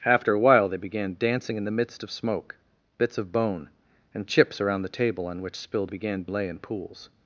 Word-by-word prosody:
After 120 Hz, -2 st, +5 dB
a 105 Hz, -, +2 dB
while 120 Hz, -4 st, +8 dB
they 95 Hz, -, -4 dB
began 100 Hz, 0 st, -5 dB
dancing 115 Hz, -1 st, 0 dB
in 100 Hz, -, -4 dB
the 105 Hz, -, -3 dB
midst 120 Hz, +2 st, -2 dB
of -, -, -10 dB
smoke, -, -, -4 dB, 0.4 s
bits 120 Hz, 0 st, 0 dB
of 100 Hz, -5 st, -4 dB
bone, 100 Hz, -10 st, -1 dB, 0.4 s
and -, -, -7 dB
chips -, -, +5 dB
around 100 Hz, -1 st, 0 dB
the 95 Hz, -, -5 dB
table 110 Hz, -8 st, -1 dB
on 90 Hz, +1 st, -7 dB
which 95 Hz, -1 st, -8 dB
spilled 95 Hz, -1 st, -4 dB
began 100 Hz, -1 st, -5 dB
lay 100 Hz, +1 st, -2 dB
in 85 Hz, -2 st, -9 dB
pools. -, -, -10 dB
100 Hz, 215 wpm, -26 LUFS, 95-115 Hz, 0.4 s, while